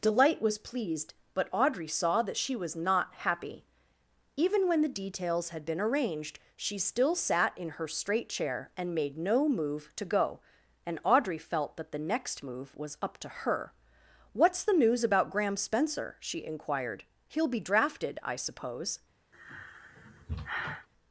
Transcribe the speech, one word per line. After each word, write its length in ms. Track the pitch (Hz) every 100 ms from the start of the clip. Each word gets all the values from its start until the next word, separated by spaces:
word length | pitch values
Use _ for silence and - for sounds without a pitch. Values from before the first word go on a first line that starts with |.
Delight 400 | 214 214 277 -
was 160 | 214 214
pleased, 560 | - 247 202 160 - - _
but 120 | - 180
Audrey 360 | 190 277 220 160
saw 360 | - 170 196
that 140 | 208 156
she 180 | -
was 200 | 247 175
not 340 | 165 175 185 - -
happy. 460 | 202 - - - _ _ _ _ _ _ _
Even 320 | - 359 392 370
when 140 | 320
the 80 | 302
details 600 | 208 196 196 180 170 170
had 160 | 165
been 140 | 151 160
arranged 600 | 214 277 240 151 151 - _ -
she 220 | - 202
still 340 | - - 269
sat 420 | 349 - 175 185
in 160 | - 165
her 160 | 147 160
straight 420 | - - 220 -
chair 420 | - 151 120 139
and 200 | - 180
made 220 | 170 143 143
no 300 | 175 240 302
move 440 | 214 147 151 -
to 100 | -
go. 340 | 180 202 156 - _ _ _ _
And 140 | - 165
Audrey 340 | 180 254 226 160
felt 400 | - 165 139 -
that 140 | -
the 80 | 147
next 440 | 156 247 - -
move 320 | 139 123 143
was 220 | - 151 -
up 160 | 180 -
to 100 | 135
her. 440 | - 262 156 - _ _ _ - - -
"What's 300 | 202 349 -
the 100 | -
news 320 | 359 226 240
about 260 | 220 196 156
Graham 280 | 202 208 196
Spencer?" 580 | - 220 302 - 113 -
she 240 | - 170 -
inquired. 580 | 156 - 139 123 98 - _ _
"He'll 200 | 311 320
be 120 | 226
drafted, 580 | 160 208 285 - 147 -
I 120 | - 123
suppose." 640 | - - 131 123 - - _ _ _ - - - - - - - - - - - - - - - - _ _